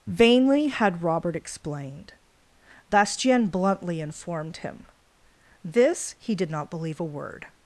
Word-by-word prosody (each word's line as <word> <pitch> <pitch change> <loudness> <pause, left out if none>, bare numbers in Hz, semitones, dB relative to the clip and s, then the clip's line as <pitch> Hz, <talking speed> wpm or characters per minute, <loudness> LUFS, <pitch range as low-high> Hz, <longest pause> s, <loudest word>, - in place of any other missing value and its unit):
Vainly 255 - +5
had 205 -10 0
Robert 165 0 -1
explained. 145 -1 -11 0.8
Bastien 210 +4 +3
bluntly 185 -3 -2
informed 155 +1 -9
him - - -13 0.8
this 245 - +1
he 225 - -4
did 185 -3 -3
not 150 -2 -7
believe 165 -2 -8
a 175 - -4
word. 145 -3 -11
175 Hz, 120 wpm, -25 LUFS, 160-225 Hz, 0.8 s, Vainly